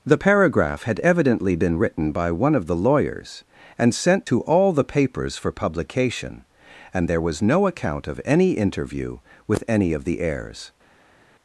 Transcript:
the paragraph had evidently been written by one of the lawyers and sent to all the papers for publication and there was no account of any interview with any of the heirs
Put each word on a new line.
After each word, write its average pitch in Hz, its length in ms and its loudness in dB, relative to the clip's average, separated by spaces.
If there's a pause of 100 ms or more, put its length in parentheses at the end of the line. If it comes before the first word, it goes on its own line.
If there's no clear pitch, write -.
the 143 140 4
paragraph 131 680 2
had 113 180 -2
evidently 127 560 2
been 85 200 0
written 80 360 -2
by 85 180 -2
one 113 240 0
of 90 140 -2
the 85 80 0
lawyers 87 680 -2 (360)
and 117 120 4
sent 180 360 0
to 120 160 0
all 185 320 2
the 143 100 2
papers 71 540 -2
for - 160 -4
publication 82 920 -4 (500)
and 87 160 0
there 82 120 2
was 80 200 -2
no 151 240 2
account 78 440 -4
of 64 160 -10
any 175 280 4
interview 69 680 -4 (280)
with 107 220 0
any 101 240 2
of 71 100 -4
the 69 160 -2
heirs 64 540 -6 (720)